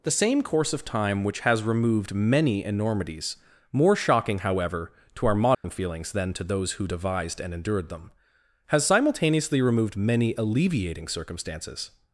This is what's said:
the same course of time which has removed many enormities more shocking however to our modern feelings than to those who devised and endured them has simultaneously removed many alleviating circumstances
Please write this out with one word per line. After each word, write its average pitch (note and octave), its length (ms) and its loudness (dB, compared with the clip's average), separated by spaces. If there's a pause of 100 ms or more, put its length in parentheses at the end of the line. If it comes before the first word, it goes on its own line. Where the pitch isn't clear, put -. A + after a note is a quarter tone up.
the D#3 80 -2
same B3+ 300 2
course D#3 320 0
of D3 100 -6
time G2+ 400 0
which G2+ 180 -2
has A#2 220 2
removed A2 520 0
many A2 480 2
enormities G2+ 760 -4 (340)
more E3+ 240 4
shocking A2+ 440 2
however F2+ 540 -2 (220)
to - 120 0
our G#2 80 4
modern A#2+ 340 2
feelings E2 420 -6
than F#2 220 -2
to G2 100 -8
those F#2+ 300 -2
who G2 140 -4
devised F2 540 -4
and F2+ 140 -8
endured F2 360 -4
them E2+ 220 -14 (560)
has D3 180 2
simultaneously D#3+ 760 2
removed A#2 340 2
many A2+ 400 2
alleviating A2 720 0
circumstances E2 840 -10 (240)